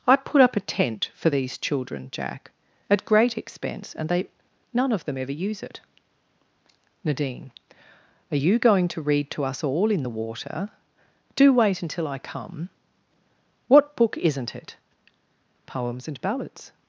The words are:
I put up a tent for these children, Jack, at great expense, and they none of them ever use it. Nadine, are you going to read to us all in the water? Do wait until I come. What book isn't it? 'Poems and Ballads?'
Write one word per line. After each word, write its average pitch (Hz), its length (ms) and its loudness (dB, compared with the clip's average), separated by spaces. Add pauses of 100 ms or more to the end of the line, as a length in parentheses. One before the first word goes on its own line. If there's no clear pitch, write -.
I 254 80 8
put 285 260 2
up 247 140 6
a 214 60 2
tent 117 540 -2
for - 140 2
these 135 300 0
children, 131 540 -4
Jack, - 400 -8 (380)
at 202 160 2
great 226 320 2
expense, - 580 -10
and 156 140 -4
they 175 180 0 (460)
none 254 180 0
of 196 140 -2
them 135 120 -4
ever 131 140 -4
use 196 300 -4
it. - 200 -12 (1200)
Nadine, 135 480 -4 (800)
are 151 60 0
you 170 240 2
going 196 300 4
to 170 120 -6
read 147 300 0
to 151 120 -4
us 131 200 -4
all 165 280 0
in 170 120 0
the 123 80 -4
water? 113 600 -6 (680)
Do 277 180 6
wait 214 280 2
until 165 260 -4
I 139 120 -6
come. 139 500 -8 (960)
What 285 280 6
book 226 220 2
isn't 131 380 -2
it? - 220 -14 (880)
'Poems 123 400 -4
and 151 140 -8
Ballads?' 208 500 -6 (180)